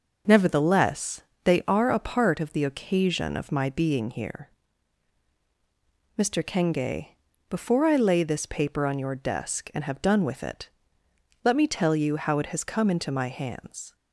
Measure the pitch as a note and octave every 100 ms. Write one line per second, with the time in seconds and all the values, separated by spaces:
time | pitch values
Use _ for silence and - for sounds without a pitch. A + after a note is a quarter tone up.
0 | _ _ - G#3+ F#3 D3 D#3 F#3+ A2+ -
1 | - - _ _ - F3+ - G3 B3 A3+
2 | - B3 A3 D3+ D#3 D3+ C#3+ C#3 - F#3+
3 | F#3+ D#3+ D#2 C#2+ - C#3+ C3+ C3+ E3 C3+
4 | A2 B2 G#2+ - D3 _ _ _ _ _
5 | _ _ _ _ _ _ _ _ _ _
6 | _ - G3+ - - F#3+ F3 D3 B2 -
7 | - _ _ _ _ F#3 - B3 D#4+ D4
8 | G#3+ F3 D#3+ D3+ - - D3 D3 C#3+ C#3
9 | C3+ C3+ C3+ E2+ - - - D3 C#3 C3+
10 | F#3+ G#3 D3+ B2 B1+ - - _ _ _
11 | _ _ _ _ A#3+ C4 D4+ - D#3+ D#3
12 | D3+ D3+ - D3 D3 D#3+ - - A3 F3
13 | - C3+ B2+ B2 C3 G2 - - - _
14 | _